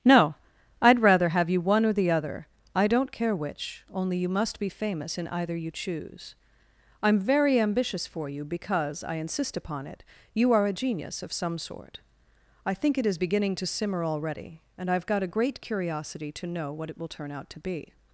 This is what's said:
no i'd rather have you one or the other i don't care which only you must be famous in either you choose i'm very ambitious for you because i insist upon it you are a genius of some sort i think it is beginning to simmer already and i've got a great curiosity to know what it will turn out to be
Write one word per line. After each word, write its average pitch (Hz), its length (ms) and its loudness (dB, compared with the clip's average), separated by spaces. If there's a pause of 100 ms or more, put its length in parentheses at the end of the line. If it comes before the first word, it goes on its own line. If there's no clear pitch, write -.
no 196 300 8 (480)
i'd 240 180 8
rather 185 300 6
have 170 200 2
you 180 120 2
one 208 240 2
or 220 80 2
the 185 160 2
other 156 380 -2 (260)
i 196 140 4
don't 247 240 2
care 226 240 -2
which - 480 -8 (100)
only 185 240 -2
you 180 120 0
must 196 280 -2
be 202 100 -2
famous 175 520 -6
in 170 80 -6
either 170 280 -4
you 165 140 -6
choose - 640 -10 (680)
i'm 208 160 4
very 269 400 4
ambitious 214 480 0
for 156 200 -8
you 143 160 -6
because 156 600 -4
i 165 120 -6
insist 160 400 -4
upon 143 300 -6
it 151 180 -14 (300)
you 240 200 4
are 208 120 6
a 202 80 0
genius 214 480 -4
of - 120 -10
some 170 260 -4
sort - 400 -14 (680)
i 196 80 0
think 294 240 0
it 247 80 0
is 190 140 2
beginning 190 380 0
to 185 100 -6
simmer 185 400 -4
already 156 560 -6 (160)
and 180 120 -4
i've 180 160 0
got 202 180 0
a 180 40 -4
great 226 320 -2
curiosity 156 760 -6
to - 140 -8
know 165 240 -4
what 156 180 -8
it - 80 -14
will 165 120 -8
turn 143 220 -10
out 143 180 -10
to 156 100 -16
be 180 340 -8 (200)